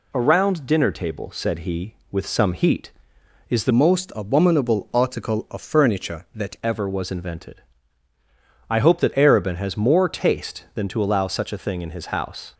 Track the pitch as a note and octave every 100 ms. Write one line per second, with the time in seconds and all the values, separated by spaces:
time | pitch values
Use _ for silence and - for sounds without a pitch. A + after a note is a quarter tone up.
0 | _ C3 B2 F3 G3 F3 C3 D#3 A#2+ -
1 | E2+ D2+ - - G#2 E2+ E2 E2+ G2+ _
2 | _ G2 - - G2 F2 F3+ B2 - _
3 | _ _ _ _ _ A#2 - A#2 D#3 F3+
4 | - A2 G2+ C#3 F3+ E3 A#2+ G#2+ - A#2+
5 | B2+ A#2+ A2 A2 - - - D#3 C3+ G2
6 | - D#2+ - G#2+ G2+ - A#2 A2+ G2 F#2+
7 | F#2 F2+ F2+ E2 - - _ _ _ _
8 | _ _ _ _ _ _ _ A2 C3 F3
9 | C3 C3+ C#3+ A2+ F2+ F2 G2 G#2+ A2+ E3+
10 | F3+ - F3 D#2+ - - - - G2 A2+
11 | G2+ G2+ F#2+ - G#2 G2+ - F2+ E2+ E2
12 | - F#2 - - -